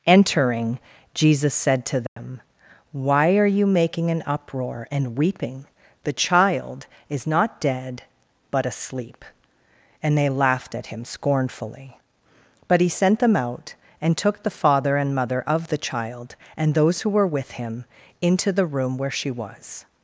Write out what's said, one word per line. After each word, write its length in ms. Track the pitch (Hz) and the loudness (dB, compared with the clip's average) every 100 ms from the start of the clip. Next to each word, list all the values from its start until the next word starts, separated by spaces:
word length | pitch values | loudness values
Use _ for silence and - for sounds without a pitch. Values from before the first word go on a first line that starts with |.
| - | 8
Entering, 720 | 190 196 - 127 117 113 123 - - _ | 6 6 2 0 0 -4 -6 -10 -20 _
Jesus 400 | - 156 147 143 | 2 4 4 2
said 320 | - - 131 | 0 0 0
to 160 | - 131 | 0 -4
them, 400 | 113 - 120 127 _ _ _ - _ | -4 -12 -14 -14 _ _ _ -20 _
"Why 460 | 143 135 143 160 202 | -4 2 4 4 4
are 120 | 202 | 4
you 180 | 196 202 | 2 2
making 420 | 185 165 170 170 | 4 2 0 -2
an 140 | 165 | -2
uproar 640 | 147 147 - 135 123 120 117 | -2 -6 -4 -6 -6 -8 -6
and 260 | 143 131 | -4 -2
weeping? 520 | 117 165 - 127 131 139 _ _ _ | 0 0 0 -8 -10 -18 _ _ _
The 80 | 147 | -6
child 760 | 139 - 180 196 143 123 131 - - _ | -4 2 4 4 0 -6 -14 -16 -20 _
is 200 | 143 151 | -6 0
not 340 | 156 220 - | 0 0 0
dead, 420 | 147 127 131 123 - _ _ _ _ | -2 -2 -6 -12 -16 _ _ _ _
but 160 | 139 | -2
asleep." 580 | 127 - - 131 110 - - _ _ _ _ _ _ _ | -2 -6 -10 -8 -10 -16 -20 _ _ _ _ _ _ _
And 160 | 156 147 | 0 2
they 120 | 143 | 2
laughed 440 | 135 135 131 - | 2 2 2 -2
at 140 | 117 - | -10 -8
him 180 | 110 | -12
scornfully. 920 | 117 - 143 135 127 - 113 120 135 - _ _ _ _ _ _ _ | -12 -4 0 0 0 -4 -12 -12 -20 -20 _ _ _ _ _ _ _
But 140 | 175 | 2
he 80 | 175 | 4
sent 300 | - 190 220 | 2 2 4
them 160 | 240 | 2
out 400 | 185 120 123 - - _ _ | 2 -2 -8 -14 -20 _ _
and 160 | 160 165 | -2 2
took 240 | 202 202 | 0 -2
the 80 | 208 | -8
father 480 | - 156 139 135 143 | 0 2 2 2 0
and 160 | 139 | 0
mother 300 | 139 123 127 | -2 -2 -4
of 220 | - 160 165 | -2 -4 -2
the 100 | 151 | -6
child 580 | - 123 113 120 123 - - - | -4 -6 -6 -10 -16 -18 -20 -2
and 180 | 156 | 0
those 280 | 151 156 175 | 4 2 2
who 80 | 214 | 0
were 180 | 208 196 | 0 0
with 240 | 147 - | -2 -6
him 320 | - 117 117 120 - - _ | -8 -8 -8 -12 -20 -20 _
into 300 | 175 185 208 | 0 2 2
the 140 | 185 170 | 0 0
room 300 | 139 127 131 | 0 -2 -2
where 140 | 135 | -4
she 200 | - 143 | -4 -6
was. 540 | 123 101 - - - _ _ | -6 -8 -12 -20 -20 _ _